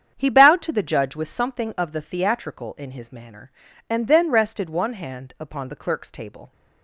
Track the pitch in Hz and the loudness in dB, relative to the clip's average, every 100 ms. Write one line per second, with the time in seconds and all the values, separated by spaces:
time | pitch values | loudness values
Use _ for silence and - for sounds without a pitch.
0 | _ - 269 233 277 349 - 220 156 147 | _ -2 2 8 8 8 0 -4 0 2
1 | 135 151 156 - 247 - 226 - 170 151 | 0 -2 -4 -2 -2 -2 -6 -4 -4 -4
2 | - 180 185 233 - - 117 - 139 131 | -6 -2 0 0 -6 -10 -12 -10 -12 -12
3 | 117 120 117 107 120 _ - - _ 233 | -14 -16 -18 -18 -20 _ -20 -20 _ -4
4 | 226 311 339 233 214 - 170 160 226 214 | 4 4 6 2 2 -2 -2 -2 -2 -4
5 | 147 127 131 - 156 151 131 147 - 160 | -10 -10 -12 -14 -10 -8 -8 -6 -4 -4
6 | - - 107 - - _ _ _ | -4 -10 -12 -12 -20 _ _ _